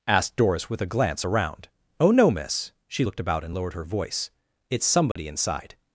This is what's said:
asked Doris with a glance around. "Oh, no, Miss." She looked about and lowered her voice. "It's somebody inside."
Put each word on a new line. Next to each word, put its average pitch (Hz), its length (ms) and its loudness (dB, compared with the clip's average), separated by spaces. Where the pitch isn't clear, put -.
asked 101 280 2
Doris 95 340 2
with 110 120 -6
a 98 60 -2
glance 92 400 -2
around. 92 420 -2
"Oh, 165 100 6
no, 233 200 6
Miss." - 420 -6
She - 160 -2
looked 110 180 -2
about 82 240 -2
and 85 120 -8
lowered 90 180 -4
her 87 140 -8
voice. 95 440 -6
"It's 123 160 -2
somebody 123 400 0
inside." 73 500 -6